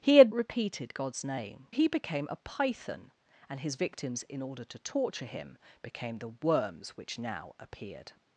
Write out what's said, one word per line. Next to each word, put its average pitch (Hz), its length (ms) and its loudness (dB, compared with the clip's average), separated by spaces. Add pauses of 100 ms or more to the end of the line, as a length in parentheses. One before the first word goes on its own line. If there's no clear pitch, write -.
He 285 160 10
had 240 160 12
repeated 220 640 -4
God's 135 300 -6
name 131 440 -8
he 311 200 2
became 151 400 -4
a - 80 -6
python, - 760 -4 (380)
and 139 100 -8
his 139 160 -4
victims 131 480 -4
in 139 180 -10
order 131 220 -10
to - 160 -16
torture - 460 -4
him, 73 320 -12 (240)
became 117 380 -10
the 117 220 -10
worms 113 480 0
which - 280 -12
now 104 400 -8
appeared. - 540 -14 (240)